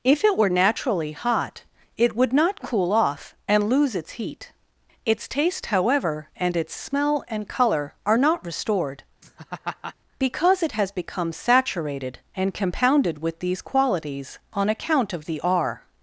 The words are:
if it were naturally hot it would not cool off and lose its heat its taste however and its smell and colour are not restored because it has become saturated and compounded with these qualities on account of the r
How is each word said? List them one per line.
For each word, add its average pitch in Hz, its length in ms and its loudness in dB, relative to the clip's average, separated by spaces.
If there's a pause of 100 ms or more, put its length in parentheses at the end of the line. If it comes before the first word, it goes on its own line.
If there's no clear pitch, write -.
if 277 200 4
it 415 120 4
were 208 140 2
naturally 180 640 0
hot 175 520 -4 (320)
it 220 200 2
would 247 180 2
not 320 300 2
cool 190 280 0
off 185 440 0 (120)
and 208 220 2
lose 269 240 2
its 175 200 -6
heat - 380 -8 (540)
its 220 220 0
taste 311 400 -2
however 190 680 0
and 180 220 -2
its 160 180 -4
smell 294 520 -2
and 214 200 -6
colour 160 460 0 (100)
are 220 140 2
not 285 300 2
restored 165 580 -4 (1160)
because 349 440 2
it 320 100 -2
has 208 200 -2
become 170 400 -4
saturated 151 840 -2 (180)
and 190 160 0
compounded 202 720 0
with 160 180 -4
these 180 220 -2
qualities 160 760 -2 (140)
on 196 160 0
account 240 460 0
of 156 100 -8
the 156 160 -4
r 160 440 0 (200)